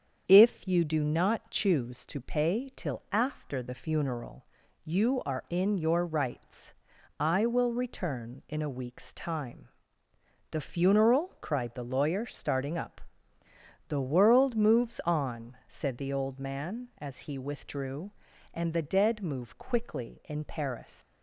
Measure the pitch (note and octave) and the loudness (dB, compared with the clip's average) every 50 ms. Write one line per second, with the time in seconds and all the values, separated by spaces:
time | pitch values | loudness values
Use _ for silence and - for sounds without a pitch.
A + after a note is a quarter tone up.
0 | _ _ _ _ _ - F#3+ G3 A3 A#3 - - - F#3 F#3 F3 E3 D3 D#3 D#3 | _ _ _ _ _ 10 10 10 10 10 6 -8 -2 2 2 2 2 2 2 0
1 | D3 D3+ D#3 D#3+ F3+ G3+ A3+ - _ - - - - G3+ F3 C#3 A#2+ A#2+ B2 - | 0 2 2 2 2 2 0 -2 _ -6 -6 0 2 4 2 2 2 -2 -8 -12
2 | - - - C3 - - - D#3 D3+ E3 F#3 A#3 C4+ C4 _ - - D#3 B2 - | -12 -8 -8 -8 -4 -2 0 2 2 2 0 -2 -4 -8 _ -6 -4 -4 -4 -4
3 | - _ - G#3+ A#3+ C#4 - - - - C#3+ C3 B2 B2 B2 - - D#3 D#3 D#3 | -6 _ -2 -2 -2 -2 -4 -12 -10 -6 -6 -4 -4 -6 -10 -8 -4 -2 0 0
4 | D3 C3+ B2 A#2+ A#2+ A#2 A2+ B2+ _ _ _ _ _ _ _ _ _ D3+ D#3+ F#3+ | 0 0 -2 -4 -8 -10 -14 -16 _ _ _ _ _ _ _ _ _ -2 0 2
5 | G#3+ A#3+ C4+ C4 - C#3+ C3 B2+ - _ E3+ F3+ F#3 G3+ G#3+ F#3 D#3 D#3+ E3 E3+ | 2 2 0 0 -2 -2 -4 -4 -4 _ -2 0 0 0 0 0 0 0 2 2
6 | F3 E3+ D#3 D3+ C#3 B2 - - - _ - - - - - _ _ _ _ - | 0 0 0 0 -2 -2 -4 -10 -14 _ -12 -10 -10 -12 -16 _ _ _ _ -20
7 | - - _ _ D3 D#3+ E3+ G3 A3 A#3+ A#3 B3 B3 A#3+ A#3 A#3+ B3+ B3 - - | -20 -20 _ _ 0 0 2 2 0 2 2 2 0 0 0 -2 -4 -4 -4 -4
8 | - D#3+ C3+ A#2+ A#2 A#2 A#2+ C3+ - - D#3 D3+ D3+ D3 B2+ B2+ B2 B2 _ - | -2 -2 -2 -4 -6 -10 -12 -12 -10 -6 -4 -4 -2 -2 -4 -4 -6 -8 _ -10
9 | - - - - - F3 E3 D#3 C#3 A#2+ - - A#2+ A#2+ _ _ _ _ _ _ | -14 -12 -12 -8 -6 -4 -4 -4 -4 -6 -10 -14 -20 -20 _ _ _ _ _ _
10 | _ _ _ _ _ _ _ _ _ _ - D#3 - - - E3 E3+ F#3+ G3+ G#3+ | _ _ _ _ _ _ _ _ _ _ -6 -6 -6 -4 -2 2 4 4 6 6
11 | G#3+ A3+ B3 C#4+ F4 - - _ - - D#3 C3+ B2 A#2 - B2 A#2+ A#2+ C3 C3 | 6 4 4 2 0 -4 -12 _ -4 -2 -2 0 -2 -4 -6 -8 -6 -2 0 2
12 | C#3+ D#3 F3 G3+ A#3 - - - - D3+ C3+ C3 C3 C#3+ E3 E3 A#2+ - _ - | 2 2 0 -2 -4 -6 -10 -6 -2 -2 0 0 -2 -2 -4 -4 -6 -8 _ -12
13 | - - _ _ _ _ _ _ _ _ - - - - - _ _ _ D3+ C#3 | -12 -12 _ _ _ _ _ _ _ _ -20 -20 -20 -20 -20 _ _ _ -2 -2
14 | C3+ C3 D3 F3+ G3+ A3 A#3+ B3+ C4+ C4+ A#3 A3 G#3 G#3+ A3+ A#3 A#3+ A3+ - - | 0 2 4 6 6 8 6 6 4 2 2 4 4 6 6 6 4 0 -4 -4
15 | - F3 F3 D#3 C#3 B2+ A#2 A#2 A#2 A#2+ B2+ - _ _ - - - C#3 B2 B2+ | 0 0 2 2 0 -2 -4 -6 -10 -14 -16 -18 _ _ -8 -4 -2 -4 -2 -2
16 | C#3 C3+ C#3 C#3 C3+ C3+ C3 C3 C#3 C3+ C#3 C3+ D3 E3+ G#3+ A#3+ B3+ - _ _ | -4 -2 -2 -2 -2 -4 -4 -6 -6 -4 -4 -4 -6 -6 -6 -8 -10 -12 _ _
17 | D3+ C#3 C3 - - - C#3+ C3+ B2+ C#3+ C#3+ - - - - C#3 C3+ C3 C3+ C#3+ | -10 -8 -8 -8 -8 -8 -8 -6 -4 -6 -6 -6 -8 -8 -6 -4 -4 -4 -4 -6
18 | F3+ G#3 - - - _ - - - - - E3 E3+ E3+ D3+ E3+ D3+ - - F#3+ | -8 -10 -14 -18 -20 _ -20 -20 -20 -12 -6 -2 -2 0 0 -2 -2 2 2 2
19 | G3+ A3 A#3 G#3+ G#3 E3 C#3+ B2+ A#2+ - - _ - - - A#3 A#3+ - - C#3 | 2 2 0 -2 -4 -4 -4 -4 -6 -8 -14 _ -4 0 0 0 0 0 -6 -6
20 | A#2 A#2+ B2 - _ - D3+ D3 D3+ - - - D3 C3+ B2 B2 B2 - - - | -6 -6 -12 -16 _ -6 -6 -6 -6 -6 -4 -4 -4 -4 -4 -6 -10 -12 -12 -12
21 | - _ _ _ | -12 _ _ _